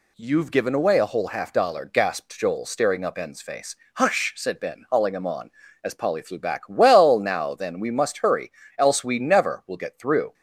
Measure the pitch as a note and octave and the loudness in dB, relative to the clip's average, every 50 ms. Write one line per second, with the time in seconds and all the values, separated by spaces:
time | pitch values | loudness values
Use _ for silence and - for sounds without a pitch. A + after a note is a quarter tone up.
0 | _ _ _ - A2+ B2 C#3+ D#3+ D#3+ B2 - C3 A2 B2+ C3+ C#3 D#3 G3+ G3+ C#3+ | _ _ _ -14 -4 0 0 0 0 2 0 0 2 2 -2 0 2 2 4 2
1 | G#2 - - A#2 - - - G#2+ F2 - - A#2+ F#2+ F2 D#2+ D2 C#2 - - B2 | 2 2 0 -4 -4 -2 -4 -6 -8 -2 -2 -2 -2 -2 -4 -10 -12 0 2 2
2 | G#2+ F2+ - - _ _ - - - G2 E2 C2 B1 - - - A#2 G2+ F#2+ F#2 | 2 2 -2 -6 _ _ -8 -2 0 0 0 -2 -6 -10 -2 0 0 0 2 0
3 | F#2 F2 - F#2 E2+ D2+ C#2 - - - C#2+ - - - - _ _ _ _ - | -4 -6 -6 -6 -10 -10 -10 -16 -14 -14 -14 -12 -14 -16 -18 _ _ _ _ 0
4 | B3+ C4 - - - - - - - B2+ G2+ - - F2 - - - _ C3 A#2 | 0 0 0 -2 -4 -6 -6 -6 -6 -6 -6 -4 -8 -10 -10 -10 -6 _ 0 0
5 | G#2+ G2 F#2+ F#2+ F#2 F2+ D#2+ C2+ A#1 A1+ _ _ - - _ _ - G2 - - | 2 0 -2 -4 -6 -6 -6 -6 -10 -16 _ _ -20 -20 _ _ -10 -10 -8 -4
6 | - G2 E2 D#2 - - F2+ D#2 - E2+ D2 - - - G2 B2 A3 C4 B3+ G3+ | -4 -4 -4 -4 -8 -12 -12 -8 -6 -6 -6 -6 -10 -10 2 4 6 8 8 8
7 | E3+ D3+ B2+ G#2+ G2+ G2 F#2+ F2 D2+ C#2+ D2 - F#2+ F2 E2 F2+ G#2+ A#2 A#2 C3 | 8 8 6 4 2 -2 -2 -2 -4 -6 -6 -6 -8 -8 -6 -6 -6 -4 -2 -2
8 | D3 - - - - G#3 C3+ D#2 B1 - _ _ - - _ - C#3 C#3 C#3 - | -2 -2 -2 -2 0 0 0 0 -4 -12 _ _ -20 -16 _ 2 2 2 2 0
9 | - B2 B2 A#2 B2 D3+ F#3+ G3+ D3+ F2+ C2 - _ - F#2 F2+ F2+ - _ _ | -4 -4 -4 -2 2 4 4 4 4 2 -6 -6 _ -12 -10 -10 -10 -12 _ _
10 | - B2 D#3 A#2+ C2+ - _ _ | -4 0 0 0 0 -4 _ _